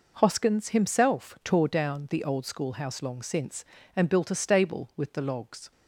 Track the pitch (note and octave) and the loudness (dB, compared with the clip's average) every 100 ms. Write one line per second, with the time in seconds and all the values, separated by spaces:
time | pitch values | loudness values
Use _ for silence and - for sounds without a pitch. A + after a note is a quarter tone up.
0 | _ - G#3+ - A3+ G#3+ - A3 G3 - | _ 4 4 4 0 0 0 0 2 4
1 | B3+ D#3+ - - - F3+ D3+ E3 D3 C#3+ | 2 2 -8 -14 2 2 4 0 -2 -4
2 | C#3+ D#3+ D3+ C3+ B2+ - C3+ B2 C#3 - | -4 -4 -2 -4 -6 -6 -6 -4 -8 -6
3 | C3+ B2 - E3+ B2+ - - - - - | -8 -8 -4 -4 -4 -10 -16 -20 -8 0
4 | F3 F#3 D#3+ F#3+ - G3 F#3 - B2+ - | 2 2 2 -4 2 4 4 -2 -10 -6
5 | C#3+ - C#3 B2+ A2 - - _ | -6 -4 -4 -6 -10 -18 -20 _